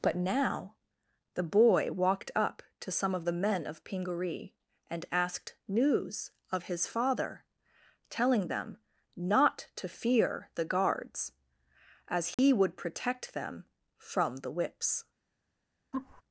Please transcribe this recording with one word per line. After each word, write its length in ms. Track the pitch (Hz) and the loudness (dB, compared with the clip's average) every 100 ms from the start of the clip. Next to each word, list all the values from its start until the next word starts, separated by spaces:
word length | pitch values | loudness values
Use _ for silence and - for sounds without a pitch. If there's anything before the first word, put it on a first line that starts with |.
But 140 | 185 | 0
now 600 | 175 180 247 247 - 190 _ _ _ _ _ _ | 0 0 0 0 -2 -8 _ _ _ _ _ _
the 80 | - | -6
boy 480 | 165 202 233 175 - | 2 6 8 6 2
walked 400 | 190 180 196 - | 0 0 0 -2
up 280 | - 214 - - _ | 0 0 -4 -20 _
to 100 | - | -8
some 220 | - 196 | -2 0
of 120 | 185 | 0
the 60 | 165 | -2
men 340 | 175 202 190 | 0 0 0
of 180 | - - | -4 -10
Pingaree 720 | - 185 180 170 180 139 - _ _ _ _ | -8 -6 -4 -4 -4 -6 -10 _ _ _ _
and 160 | 170 - | -8 -4
asked 440 | 180 180 - - - - | -2 -2 -6 -14 -16 -2
news 640 | 202 285 220 - - - _ _ | 2 4 2 0 -8 -12 _ _
of 120 | 185 | -6
his 240 | - 175 - | -4 -6 -4
father, 580 | 226 262 214 127 - _ _ _ _ _ _ _ | -2 0 0 -4 -8 _ _ _ _ _ _ _
telling 380 | - 254 233 170 | 0 2 4 2
them 300 | 117 90 - _ _ _ | -2 -4 -10 _ _ _
not 520 | - 180 220 285 - - | -6 2 4 4 2 -16
to 120 | - 175 | -10 -10
fear 640 | - 233 247 175 - - | -4 2 4 4 -2 -6
the 100 | - | -6
guards 680 | 165 185 185 - - - - _ _ _ _ _ - - - | -2 2 2 0 -6 -10 -10 _ _ _ _ _ -20 -20 -4
as 220 | 180 165 | -4 -2
he 220 | - 277 | 4 4
would 240 | 233 190 | 6 4
protect 580 | - 160 - - 254 - | 2 -8 -4 -4 -4 -8
them 320 | 143 98 170 - _ _ _ | -8 -8 -10 -16 _ _ _
from 400 | - - 151 131 | -4 0 0 -2
the 140 | 131 | -6
whips. 540 | 160 160 _ - - - _ _ _ _ _ _ _ _ 262 - - _ | -4 -6 _ -6 -6 -10 _ _ _ _ _ _ _ _ -10 -10 -20 _